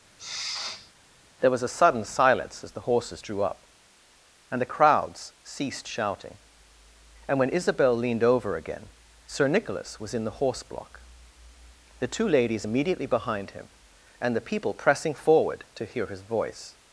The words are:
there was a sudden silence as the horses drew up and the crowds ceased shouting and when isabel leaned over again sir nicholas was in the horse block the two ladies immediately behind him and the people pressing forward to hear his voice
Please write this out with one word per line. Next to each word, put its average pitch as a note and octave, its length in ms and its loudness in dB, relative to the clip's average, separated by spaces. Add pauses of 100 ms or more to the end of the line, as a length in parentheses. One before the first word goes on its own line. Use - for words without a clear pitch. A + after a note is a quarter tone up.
(1400)
there C3 100 6
was B2 120 -2
a A#2+ 60 -4
sudden C3+ 360 4
silence B2+ 580 2
as G#2 100 -16
the - 140 -10
horses A#2+ 360 -2
drew G#2 220 -6
up - 260 -4 (840)
and B2+ 100 -4
the B2 140 -4
crowds G#2 600 2 (100)
ceased - 420 -8
shouting - 520 -6 (880)
and C#3 100 0
when C3 120 2
isabel D#3+ 440 2
leaned A#2 300 0
over A#2 320 2
again D#2+ 300 -10 (400)
sir - 200 0
nicholas C#3 540 -2
was G#2+ 140 -8
in A2+ 100 -4
the G#2 160 -6
horse C3 220 -2
block - 400 -16 (960)
the B2+ 60 0
two A3 200 -2
ladies A#2+ 380 4
immediately C#3+ 440 0
behind A2 440 -2
him - 180 -16 (520)
and A#2+ 160 0
the - 140 -4
people G#3 240 -2
pressing D3+ 380 2
forward B2+ 520 2 (100)
to A2+ 120 -8
hear G#2+ 200 -4
his F#2+ 160 -12
voice G2+ 540 -6 (180)